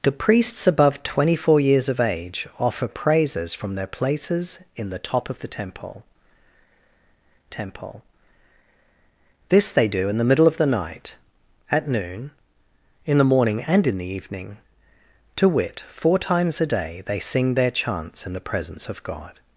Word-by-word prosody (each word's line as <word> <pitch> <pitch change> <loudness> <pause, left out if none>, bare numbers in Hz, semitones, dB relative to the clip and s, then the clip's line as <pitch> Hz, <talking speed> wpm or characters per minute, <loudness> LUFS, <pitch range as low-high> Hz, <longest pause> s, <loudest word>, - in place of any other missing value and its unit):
The 140 - +4
priests 230 - +3
above 145 -5 +4
twenty 155 +4 +1
four 155 -1 +4
years 135 -2 +3
of 130 -2 -2
age 90 -6 -2
offer - - -1
praises 150 - 0
from 100 -2 -7
their 95 0 -5
places 150 +7 -2 0.2
in 110 -4 -7
the 95 - -7
top - - -4
of - - -8
the - - -8
temple - - -11 1.4
temple. - - -12 1.4
This 200 +2 +6
they 115 - +3
do 100 -1 -2
in 105 - -2
the 115 - 0
middle 155 +6 +6
of 160 - -5
the 155 - +2
night, 95 - -4 0.6
at 150 0 +1
noon, 115 +3 -5 0.7
in 145 -1 +2
the 135 -1 +5
morning 120 -4 +2
and 190 +6 +3
in 95 - 0
the 90 - -7
evening, 95 +1 -10 0.8
to 195 - +5
wit, - - -2
four 170 +4 +1
times 175 -4 0
a 160 - +2
day 95 - -4
they 100 -2 -4
sing 130 +3 +2
their 125 -1 +2
chants 85 -11 -4
in 90 - -9
the 95 - -7
presence - - -6
of - - -10
God. - - -12
130 Hz, 165 wpm, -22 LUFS, 100-155 Hz, 1.4 s, This